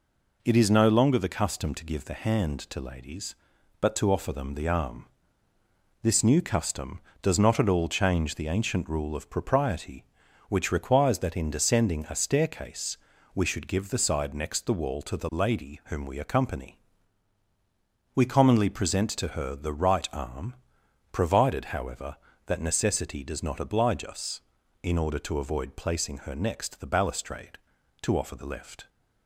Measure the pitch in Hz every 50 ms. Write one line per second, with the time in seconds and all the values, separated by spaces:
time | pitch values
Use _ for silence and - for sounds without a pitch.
0 | _ _ _ _ _ _ _ _ _ 120 110 117 113 98 107 110 110 110 110 117
1 | 131 143 131 113 92 90 - - 110 87 - - - 80 71 - 80 78 78 73
2 | - - 73 - - 110 110 110 92 78 73 67 - _ - 73 65 64 65 64
3 | 62 67 80 98 - - - _ _ _ _ _ _ _ _ _ - 107 - -
4 | 107 101 98 92 - - 76 69 67 69 69 73 76 82 87 87 73 62 58 60
5 | - _ _ _ _ _ _ _ _ _ _ _ _ _ _ _ _ _ _ _
6 | - 113 104 - - 110 135 175 175 - - 85 - - - - 69 67 78 -
7 | _ - _ _ - 98 90 90 104 113 113 - 123 101 92 87 85 82 - -
8 | 101 95 90 85 80 71 - - 78 78 82 107 113 - - 90 78 - 80 80
9 | 76 76 76 71 - _ - 87 - - - 139 147 127 82 69 - - 67 60
10 | _ _ _ _ _ _ _ _ _ _ 104 95 - - 92 82 - - 127 135
11 | 143 135 - - - 85 - 92 82 78 - - - - 120 117 117 98 82 76
12 | 76 - 80 - - - 139 143 160 156 - - 64 62 - - - - - _
13 | _ _ _ _ _ _ _ 95 90 - - - 71 - 92 95 98 101 - 120
14 | - - 78 73 73 71 69 73 78 - - - - - 117 87 76 67 65 73
15 | - - - 80 - 80 - 82 95 113 117 92 71 69 73 - _ - 80 73
16 | 71 69 65 71 76 - - 131 131 - - 67 65 - - _ _ _ _ _
17 | _ _ _ _ _ _ _ _ _ _ _ _ _ _ _ _ _ _ _ _
18 | _ _ _ 135 123 127 - 139 135 131 120 110 104 95 98 - 98 82 - 95
19 | 104 110 - - 95 82 - 82 69 65 69 69 73 78 73 73 90 92 95 85
20 | - - - 73 65 60 62 67 87 117 123 - _ _ _ _ _ _ _ _
21 | _ _ - - 90 80 92 104 127 135 85 67 - - - 73 64 64 62 -
22 | 67 69 71 _ _ _ _ _ _ - 90 80 80 82 - - - 107 - -
23 | 85 - - 73 69 78 80 - - 78 69 - 76 71 104 107 117 120 98 71
24 | - - - - - - - - _ _ _ _ _ _ _ _ - 87 87 85
25 | 80 78 73 73 - - 78 73 67 69 78 71 65 67 - - - 85 85 82
26 | - - 71 - - 78 65 73 95 113 - - - - - _ - 69 - 92
27 | 98 90 - - - - - - - - - - _ _ _ _ _ _ _ _
28 | - - 101 76 - - - - 69 69 67 - - - - - - _ _ _
29 | _ _ _ _ _